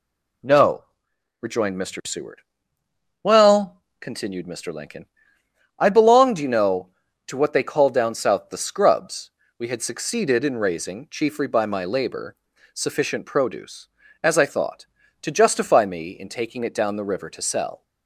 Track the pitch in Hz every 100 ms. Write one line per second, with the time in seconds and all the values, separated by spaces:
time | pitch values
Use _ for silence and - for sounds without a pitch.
0 | _ _ _ _ 123 143 107 65 _ _
1 | _ _ _ _ 117 117 104 92 92 -
2 | - 87 60 - _ _ _ _ _ _
3 | _ _ 190 220 208 208 185 _ _ _
4 | - 113 107 92 87 82 - 78 73 80
5 | - _ _ _ _ _ _ _ 202 208
6 | 220 247 262 180 143 117 101 92 90 _
7 | _ _ - 131 147 143 123 151 139 123
8 | 113 113 117 98 - 90 - - 196 73
9 | - - - _ _ _ 120 123 - 120
10 | - 233 170 120 143 120 104 82 - 98
11 | 147 - 151 - 135 117 107 98 90 131
12 | 113 57 58 _ _ _ _ - 143 -
13 | 131 120 92 147 123 53 50 - - _
14 | _ _ 160 160 143 101 73 - - _
15 | _ _ - 151 220 - 196 135 104 87
16 | 82 98 95 - 117 127 113 - 104 104
17 | 101 90 80 - - 117 82 - _ _